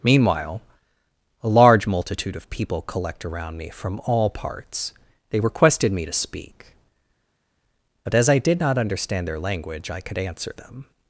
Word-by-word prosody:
Meanwhile 125 -1 +3 0.8
a 110 - -1
large 115 -2 +8
multitude 90 -4 -3
of - - -13
people - - -5
collect - - -7
around 80 -1 -8
me 80 0 -10
from 95 +3 -8
all 115 -4 +2
parts. - - -7 0.4
They 110 - 0
requested 115 - +4
me 90 -4 -3
to - - -12
speak; - - -5 1.3
but - - -4
as 120 +4 +5
I 140 -1 +6
did 170 +4 +1
not 135 -4 +1
understand 95 -4 -3
their 80 -1 -5
language 80 -3 -6
I 95 - -7
could 95 - -9
answer 95 -3 -6
them. 130 +3 -17
105 Hz, 155 wpm, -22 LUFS, 85-120 Hz, 1.3 s, large